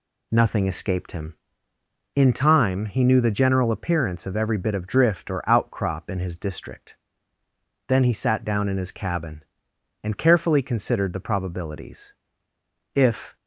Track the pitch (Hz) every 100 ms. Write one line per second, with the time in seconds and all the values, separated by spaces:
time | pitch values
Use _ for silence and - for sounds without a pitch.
0 | _ _ _ 117 117 107 95 - - 92
1 | - 85 78 - _ _ _ _ _ _
2 | _ - 135 120 147 156 107 92 107 131
3 | 127 131 117 104 131 131 117 107 - 165
4 | 113 90 95 101 110 107 104 98 90 127
5 | 123 95 - 92 - 117 - - 95 76
6 | - 92 90 82 98 - - - - -
7 | _ _ _ _ _ _ _ _ - 131
8 | 123 113 123 110 107 104 101 98 90 -
9 | 95 87 80 76 _ _ _ _ _ _
10 | 110 104 160 170 170 147 135 120 - 110
11 | 98 92 - 104 92 90 80 76 62 -
12 | - _ _ _ _ _ _ _ _ 139
13 | 127 110 - _